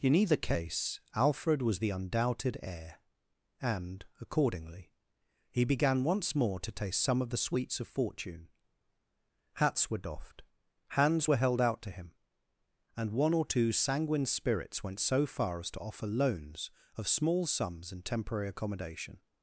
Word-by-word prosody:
In 135 +1 +4
either 175 -5 +4
case, 85 0 -1
Alfred 145 +4 +2
was 115 -6 +1
the 105 +2 -2
undoubted 115 +6 -2
heir; 80 -3 -11 0.6
and, 95 -5 -5 0.2
accordingly, 90 - -3 0.6
he 125 - +1
began 130 0 +2
once 180 +6 +3
more 115 -11 0
to - - -4
taste 100 -3 +2
some 130 -1 +3
of 125 - -5
the 120 - -4
sweets 125 +1 +1
of 120 - -7
fortune; 90 -9 -6 1.1
hats - - +4
were - - -3
doffed, - - -12 0.6
hands 155 +2 +4
were 150 - +5
held 125 -1 +1
out 120 -2 +1
to 105 - -10
him, 90 -3 -15 0.8
and 115 -2 -4
one 145 +8 +2
or 160 -2 +1
two 115 -5 +1
sanguine 145 +2 +3
spirits 120 - +2
went 95 +1 -3
so 135 +7 +4
far 90 -9 -4
as 85 - -3
to - - -11
offer 110 0 -8
loans 105 - -2 0.2
of 110 - -2
small 165 +4 +4
sums 85 - +2
and 90 -1 -13
temporary 110 -3 -4
accommodation. 95 -5 -8
115 Hz, 155 wpm, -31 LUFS, 95-140 Hz, 1.1 s, were